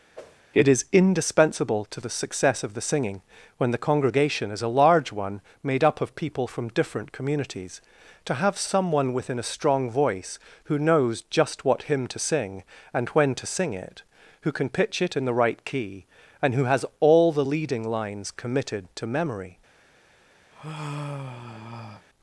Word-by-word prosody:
It 140 Hz, -, +6 dB
is 130 Hz, -2 st, +6 dB
indispensable 155 Hz, -, +4 dB
to -, -, -9 dB
the -, -, -9 dB
success -, -, 0 dB
of 105 Hz, -, -7 dB
the 115 Hz, -, -7 dB
singing, 110 Hz, -, -2 dB, 0.3 s
when 125 Hz, -3 st, 0 dB
the -, -, 0 dB
congregation 140 Hz, -5 st, +1 dB
is 105 Hz, -, -7 dB
a 115 Hz, -, -1 dB
large 145 Hz, +3 st, +6 dB
one 100 Hz, -1 st, -7 dB, 0.2 s
made 135 Hz, +2 st, 0 dB
up 155 Hz, -, +4 dB
of -, -, -4 dB
people 145 Hz, -6 st, -4 dB
from 115 Hz, 0 st, -7 dB
different 165 Hz, +6 st, -3 dB
communities, 130 Hz, -, -6 dB, 0.4 s
to -, -, -2 dB
have 200 Hz, 0 st, +1 dB
someone 155 Hz, -11 st, +1 dB
within 130 Hz, 0 st, -4 dB
a 115 Hz, -, -4 dB
strong 135 Hz, -5 st, 0 dB
voice 125 Hz, -8 st, -1 dB, 0.3 s
who 150 Hz, -, -1 dB
knows 145 Hz, -8 st, +3 dB
just -, -, 0 dB
what -, -, +2 dB
hymn 135 Hz, -5 st, -1 dB
to 115 Hz, -, -10 dB
sing 105 Hz, -, -2 dB, 0.3 s
and 125 Hz, -3 st, -2 dB
when 145 Hz, -5 st, +3 dB
to -, -, -9 dB
sing 185 Hz, -5 st, -2 dB
it, 90 Hz, -, -12 dB, 0.4 s
who -, -, -1 dB
can -, -, -2 dB
pitch -, -, -1 dB
it 180 Hz, -4 st, -1 dB
in 135 Hz, -, -1 dB
the 120 Hz, -2 st, -1 dB
right 120 Hz, -2 st, +1 dB
key, 100 Hz, -9 st, -7 dB, 0.4 s
and 140 Hz, -5 st, +2 dB
who 140 Hz, 0 st, +2 dB
has 135 Hz, 0 st, +2 dB, 0.2 s
all 165 Hz, +2 st, +7 dB
the 145 Hz, -2 st, +1 dB
leading 140 Hz, -5 st, -3 dB
lines 105 Hz, -3 st, -5 dB
committed 120 Hz, -7 st, -5 dB
to 115 Hz, -, -8 dB
memory. 115 Hz, -, -4 dB
135 Hz, 160 wpm, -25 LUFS, 115-150 Hz, 0.4 s, all